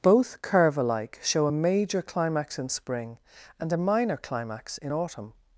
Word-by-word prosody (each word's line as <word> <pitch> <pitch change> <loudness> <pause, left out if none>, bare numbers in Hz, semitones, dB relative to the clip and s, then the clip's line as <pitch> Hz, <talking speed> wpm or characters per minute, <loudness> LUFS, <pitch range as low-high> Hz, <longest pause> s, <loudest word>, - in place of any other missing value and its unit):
Both 225 +7 +6
curve 165 -6 +5
alike 115 -3 -2
show 155 -2 +3
a 145 - +2
major 185 +5 +1
climax 160 -4 -2
in 130 -2 -5
spring 120 -3 -5 0.4
and 165 +1 -3
a - - +2
minor 205 +4 +2
climax 115 -2 -7
in 145 -1 -7
autumn. 145 -9 -5
155 Hz, 160 wpm, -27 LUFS, 125-180 Hz, 0.4 s, Both